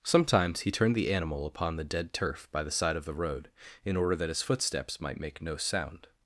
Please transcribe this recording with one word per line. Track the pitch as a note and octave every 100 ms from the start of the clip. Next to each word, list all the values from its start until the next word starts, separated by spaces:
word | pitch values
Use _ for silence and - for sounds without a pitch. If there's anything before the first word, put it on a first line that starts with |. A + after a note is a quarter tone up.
Sometimes | - - - G2 F2 F2
he | G2+
turned | - A2+
the | A#2 -
animal | F#2+ E2 C#2+
upon | D2 - E2
the | D#2+
dead | D2+ E2 E2+
turf | - F2 - -
by | D2
the | D2+
side | - E2+
of | D#2+
the | D2+
road | D2+ E2 C#2 C#2+ _ - -
in | G2
order | F#2 F2+
that | E2+ E2
his | D#2+
footsteps | - C3 - C#2+ - -
might | D2+ -
make | D2+ -
no | E2 D2+
sound. | - G2 D2 E2 - _